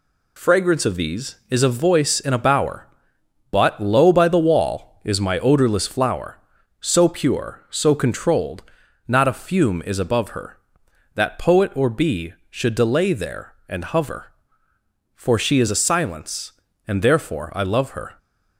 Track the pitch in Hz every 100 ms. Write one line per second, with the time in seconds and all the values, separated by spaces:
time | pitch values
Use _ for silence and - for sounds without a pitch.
0 | _ _ _ - - 185 180 160 - 90
1 | 80 92 139 - _ 127 131 120 170 170
2 | 143 - 143 127 131 139 85 - - _
3 | _ _ _ _ _ 98 127 - 101 110
4 | 175 175 170 170 160 147 71 - - _
5 | - 98 98 92 127 143 123 104 - -
6 | 127 80 - - _ _ _ _ - 175
7 | 170 - 143 87 57 - _ - 156 143
8 | 131 - - 143 76 80 - _ _ _
9 | - 127 135 - - 185 127 87 85 95
10 | 90 120 98 - 50 _ _ _ _ _
11 | _ - 107 - 170 180 196 135 131 113
12 | 165 92 82 - _ - 120 110 113 139
13 | 196 127 80 50 - _ - 92 85 165
14 | 143 58 - _ _ _ _ _ _ _
15 | _ _ - 113 - 139 113 104 - 175
16 | 135 78 - - - _ _ _ - 98
17 | 113 156 - 76 76 - 95 113 135 -
18 | 52 - _ _ _